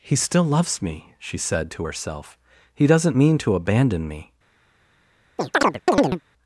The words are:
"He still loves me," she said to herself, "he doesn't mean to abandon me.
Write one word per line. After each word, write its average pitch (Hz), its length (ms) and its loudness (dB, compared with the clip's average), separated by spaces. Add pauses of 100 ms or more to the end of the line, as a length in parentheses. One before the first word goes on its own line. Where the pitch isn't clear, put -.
"He - 120 0
still 175 280 0
loves 160 380 0
me," 80 380 -10
she - 180 -12
said 80 340 -4
to 82 140 -8
herself, 80 540 -10 (380)
"he 147 120 2
doesn't 160 300 4
mean 147 240 4
to 110 160 0
abandon 92 540 0
me. 76 260 -14 (2000)